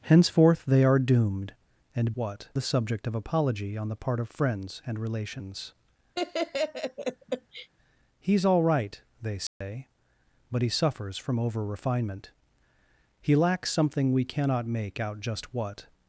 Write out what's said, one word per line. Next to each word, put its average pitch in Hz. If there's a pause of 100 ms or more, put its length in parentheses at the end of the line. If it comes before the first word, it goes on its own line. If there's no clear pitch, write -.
Henceforth 165
they 135
are 135
doomed 110 (420)
and 117
what 104
the 135
subject 113
of 113
apology 110
on 107
the 110
part 120
of 113
friends 107
and 110
relations. 110 (2500)
"He's 190
all 180
right," 147 (220)
they 107
say, 104 (600)
"but 120
he 123
suffers 113
from 127
over 113
refinement." 104 (920)
He 143
lacks 175
something 143
we 131
cannot 131
make 113
out 107
just 107
what. 104 (220)